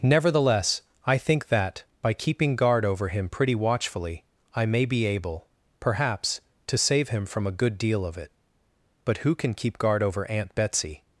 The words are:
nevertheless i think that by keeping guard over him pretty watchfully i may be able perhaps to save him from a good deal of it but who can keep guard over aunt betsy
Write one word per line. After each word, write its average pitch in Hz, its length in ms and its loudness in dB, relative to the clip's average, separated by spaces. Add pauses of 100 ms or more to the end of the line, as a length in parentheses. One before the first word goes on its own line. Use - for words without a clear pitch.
nevertheless 139 800 4 (240)
i 131 120 4
think 151 320 0
that 98 340 0 (180)
by 113 120 0
keeping 147 420 0
guard 120 300 2
over 98 240 0
him 95 200 -2
pretty 131 260 0
watchfully 107 720 -4 (300)
i 113 100 0
may 117 200 2
be 120 200 0
able 90 420 -4 (320)
perhaps 117 640 -2 (260)
to 139 100 -2
save 143 320 0
him 104 160 -2
from 101 200 -4
a 98 60 -2
good 104 260 -2
deal 107 280 -2
of 82 120 -8
it 80 140 -14 (760)
but 113 140 0
who 160 160 2
can 120 180 -2
keep 113 240 -4
guard 107 240 2
over 98 280 -2
aunt 107 260 -4
betsy 98 480 -4 (160)